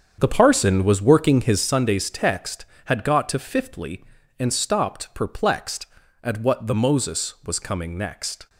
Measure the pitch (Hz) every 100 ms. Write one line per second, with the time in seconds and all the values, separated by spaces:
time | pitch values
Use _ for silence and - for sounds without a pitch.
0 | _ - 135 - 254 - 101 95 95 98
1 | 104 156 - 135 120 101 - 135 117 98
2 | - - 190 98 - - - - - 117
3 | 139 147 - 139 - 262 254 - 78 90
4 | - - _ _ 123 - - 208 107 -
5 | - - 104 - 202 - - - - -
6 | _ _ 120 107 120 127 113 113 127 143
7 | 98 82 - - - 82 - 92 85 87
8 | 104 - - - -